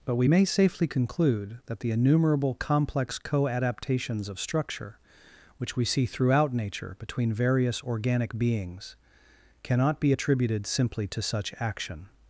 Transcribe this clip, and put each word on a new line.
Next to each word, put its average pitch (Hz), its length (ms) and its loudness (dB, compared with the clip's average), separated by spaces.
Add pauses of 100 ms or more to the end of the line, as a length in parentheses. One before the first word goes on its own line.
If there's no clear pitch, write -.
But 123 100 -2
we 123 120 2
may 180 200 6
safely 185 420 2
conclude 117 680 0 (100)
that 113 140 -8
the 117 100 -2
innumerable 139 640 4
complex 147 640 -2
co 139 300 0
adaptations 120 800 -2
of 95 100 -10
structure, - 580 -6 (600)
which - 180 -8
we 123 100 2
see 131 200 0
throughout 131 480 2
nature 98 460 -6
between 117 340 -2
various 123 500 0
organic 120 540 -2
beings, 101 580 -2 (680)
cannot 131 360 2
be 147 120 4
attributed 123 560 2
simply 110 420 0
to - 140 -6
such - 380 -4
action. 101 480 -6 (220)